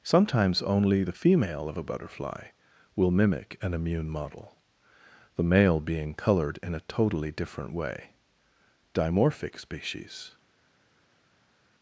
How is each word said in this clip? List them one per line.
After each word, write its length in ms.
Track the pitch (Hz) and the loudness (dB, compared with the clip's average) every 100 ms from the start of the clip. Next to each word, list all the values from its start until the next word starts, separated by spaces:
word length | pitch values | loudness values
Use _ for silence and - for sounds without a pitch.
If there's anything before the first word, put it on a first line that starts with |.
Sometimes 600 | - 170 208 117 98 87 | 4 4 6 4 4 2
only 400 | - 101 101 98 | 2 2 4 4
the 180 | 92 - | 0 2
female 500 | 170 185 95 76 76 | 4 4 2 -4 -6
of 80 | 85 | -6
a 60 | |
butterfly 680 | 76 65 - - 69 - - _ _ _ _ | -6 -8 -10 -10 -10 -10 -16 _ _ _ _
will 160 | - 90 | 0 2
mimic 480 | 90 104 73 - - | 4 4 2 -6 -8
an 100 | 95 | -4
immune 380 | 82 85 82 80 | -2 -2 -4 -4
model, 480 | 78 69 - - _ _ _ _ _ - - _ - | -6 -8 -12 -20 _ _ _ _ _ -20 -20 _ -4
the 60 | |
male 380 | 85 95 98 80 | 2 6 6 2
being 320 | 76 80 76 | -2 -4 -6
colored 460 | - - 95 73 - | -4 0 2 0 -6
in 120 | 92 | -8
a 60 | 80 | -8
totally 500 | - - 110 85 78 | -8 -2 0 0 -6
different 420 | 78 85 - 69 | -8 -8 -8 -10
way 380 | 85 71 50 - _ _ _ _ _ _ _ _ | -8 -8 -10 -16 _ _ _ _ _ _ _ _
(dimorphic 680 | - 82 90 139 - - - | -2 2 4 2 0 -12 -12
species). 760 | - 80 - - - - - _ _ _ _ _ _ _ _ _ _ _ _ _ _ _ | -14 -12 -10 -12 -14 -18 -18 _ _ _ _ _ _ _ _ _ _ _ _ _ _ _